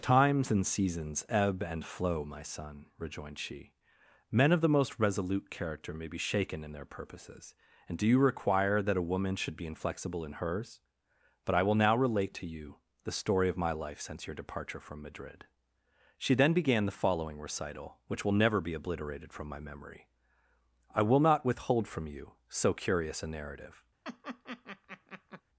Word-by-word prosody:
Times 135 +1 +5
and 100 -4 +2
seasons 85 -7 -1
ebb 100 -4 +2
and 80 -4 -5
flow, 85 -5 -3
my 75 0 -12
son, 75 -1 -11
rejoined 75 0 -10
she. - - -9 0.6
Men 135 +8 +6
of 175 -2 +5
the 165 - +5
most 140 -5 +3
resolute 100 -2 0
character 80 +1 -7
may 80 +1 -9
be - - -9
shaken 80 - -1
in 75 - -12
their 75 -2 -12
purposes: - - -15 0.3
and 85 - -7
do 105 - +2
you 120 +3 +7
require 105 -6 +3
that 100 -1 0
a 90 -1 -1
woman 95 +1 0
should 90 - -3
be 85 0 -8
inflexible 85 +2 -5
in 75 -1 -12
hers? - - -5 0.6
But 95 - 0
I 90 - +5
will 105 +3 +3
now 105 +1 +6
relate 110 -6 +1
to 90 - -8
you 75 -3 -12 0.2
the - - -6
story 95 0 +2
of 90 -1 -2
my 85 -2 0
life 75 -2 -8
since - - -9
your - - -8
departure - - -9
from 75 0 -14
Madrid. 75 - -14 0.7
She - - +2
then 140 +5 +6
began 130 - +3
the - - -3
following 80 -6 -1
recital, 75 0 -8
which - - -5
will 100 - +2
never 105 +1 +5
be 85 -2 -5
obliterated 75 -3 -7
from 75 - -11
my 70 -1 -10
memory. 75 0 -15 0.8
I 110 - +2
will 130 +6 +6
not 150 -3 +6
withhold 120 -2 +1
from 80 -1 -8
you 75 -2 -14
so - - +2
curious 80 -3 -2
a - - -7
narrative. 75 -3 -11
90 Hz, 175 wpm, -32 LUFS, 75-105 Hz, 0.8 s, you